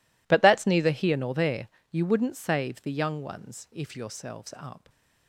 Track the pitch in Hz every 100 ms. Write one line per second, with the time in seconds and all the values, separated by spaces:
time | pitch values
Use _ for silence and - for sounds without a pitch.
0 | _ _ _ 160 190 214 202 175 160 143
1 | 185 143 127 131 165 117 113 _ _ 160
2 | 175 220 254 - - 151 127 127 143 139
3 | 156 151 135 - - - - - 147 131
4 | 113 - 123 110 - - 135 - _ _
5 | _ _